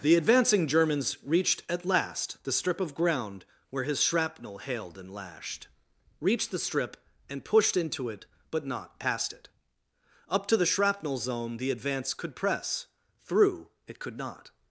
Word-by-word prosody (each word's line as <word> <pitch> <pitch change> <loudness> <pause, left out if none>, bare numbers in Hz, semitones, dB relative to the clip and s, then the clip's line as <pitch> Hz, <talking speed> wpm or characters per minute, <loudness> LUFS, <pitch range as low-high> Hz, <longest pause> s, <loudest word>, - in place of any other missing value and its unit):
The 155 +3 +7
advancing 210 +1 +6
Germans 155 -2 +2
reached 170 +6 +3
at 175 +1 -3
last 185 0 0
the - - -4
strip 180 +1 +1
of 160 -7 -3
ground 130 - -1 0.2
where 130 0 -3
his 145 +1 -1
shrapnel 160 -11 +1
hailed 110 -8 -6
and 95 0 -13
lashed, 95 -5 -9 0.5
reached 195 +9 +1
the - - -3
strip - - -2 0.3
and - - -8
pushed 440 - +5
into 160 -7 -1
it 105 -3 -10 0.2
but 160 -2 -3
not 135 -3 -7
past - - -1
it. - - -20 0.8
Up 195 +1 -1
to 225 - +5
the 180 - +3
shrapnel 200 -7 +2
zone 120 -1 -4
the 130 +3 -3
advance 135 +1 -2
could 165 -6 -8
press; 200 0 -1 0.3
through, 385 -5 +3 0.2
it - - -14
could - - -8
not. - - -9
155 Hz, 165 wpm, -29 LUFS, 125-185 Hz, 0.8 s, The